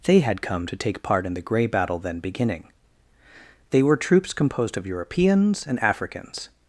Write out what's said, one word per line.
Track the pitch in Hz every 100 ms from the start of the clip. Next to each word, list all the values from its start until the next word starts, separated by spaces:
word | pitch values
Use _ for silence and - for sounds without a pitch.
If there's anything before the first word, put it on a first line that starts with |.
They | - 190
had | 127 98
come | - 90 87
to | 95
take | 113 90
part | - 98 92
in |
the | 90
grey | 87 110 117
battle | 101 90 87
then | 90 85
beginning. | 95 95 117 82 - _ _ _ _ _ _ - - _ _
They | 135
were | 139 147
troops | - 180 185
composed | - 143 - 113 -
of | 95
Europeans | 90 85 - 185 196 202 202
and | 151 127
Africans. | 110 - 92 90 - - - _